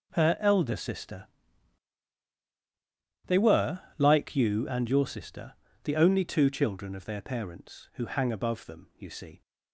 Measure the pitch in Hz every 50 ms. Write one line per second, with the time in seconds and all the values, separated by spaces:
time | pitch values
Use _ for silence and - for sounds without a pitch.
0 | _ _ - 180 156 160 175 - 208 208 208 196 156 117 110 - - - 101 -
1 | - - 101 92 92 _ _ _ _ _ _ _ _ _ _ _ _ _ _ _
2 | _ _ _ _ _ _ _ _ _ _ _ _ _ _ _ _ _ _ _ _
3 | _ _ _ _ _ - 180 190 208 226 170 110 98 117 170 185 - - _ -
4 | 139 143 151 151 - - - 139 120 107 104 107 127 - 127 123 123 107 131 139
5 | 139 - - 110 - - - - 104 123 - _ _ _ _ _ _ - 143 156
6 | 160 185 190 190 180 - - 160 143 135 139 - 139 113 98 90 98 95 98 95
7 | - - 107 101 - - 131 120 107 90 85 - - - - - - _ _ -
8 | 120 - - - 131 123 113 107 120 117 117 - - - 82 - - _ _ _
9 | 98 87 - - 90 80 78 - _ _ _ _ _ _